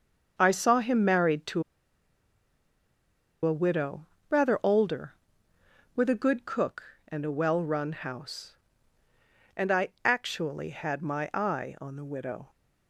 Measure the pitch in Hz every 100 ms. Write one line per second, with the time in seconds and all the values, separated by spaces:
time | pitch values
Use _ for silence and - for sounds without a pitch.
0 | _ _ _ - 185 190 240 247 226 247
1 | 196 185 175 151 - 175 - _ _ _
2 | _ _ _ _ _ _ _ _ _ _
3 | _ _ _ _ 160 156 175 170 143 151
4 | 156 _ _ 294 262 220 196 208 202 156
5 | 147 _ _ _ _ _ _ _ _ -
6 | 247 220 262 262 - - 170 - - _
7 | _ 151 151 143 160 170 156 151 147 160
8 | 135 127 139 - - _ _ _ _ _
9 | _ _ _ _ _ - 190 185 - _
10 | - 240 - - 156 151 156 147 160 143
11 | 151 147 151 - 202 143 123 - 135 139
12 | 143 139 131 - 135 _ _ _